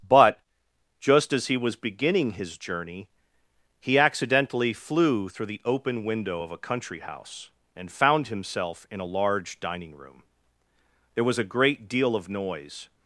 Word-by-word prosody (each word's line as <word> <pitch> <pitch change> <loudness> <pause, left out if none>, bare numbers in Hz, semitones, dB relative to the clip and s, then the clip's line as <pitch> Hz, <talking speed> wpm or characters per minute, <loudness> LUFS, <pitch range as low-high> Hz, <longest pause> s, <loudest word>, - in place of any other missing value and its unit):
But, - - +8 0.6
just 145 +1 +4
as 125 -3 0
he 130 - +1
was 120 -3 -2
beginning 125 - 0
his 90 -4 -9
journey, 85 +4 -8 0.7
he 130 +2 +2
accidentally 130 -4 +3
flew 140 - +1
through 105 +4 -8
the 105 -1 -9
open 125 -2 -2
window 105 -6 -4
of 85 0 -10
a 85 - -10
country 125 +4 -7
house, - - -13 0.2
and 90 +1 -13
found 140 - +4
himself 95 -5 -6
in 100 - -10
a 90 - -6
large 95 0 -2
dining 85 -3 -8
room. 65 -3 -22 0.9
There 115 - +1
was 125 -1 +1
a 120 - +1
great 130 -3 +1
deal 125 -2 +1
of 95 -4 -4
noise 95 -7 -8
110 Hz, 155 wpm, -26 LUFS, 90-130 Hz, 0.9 s, But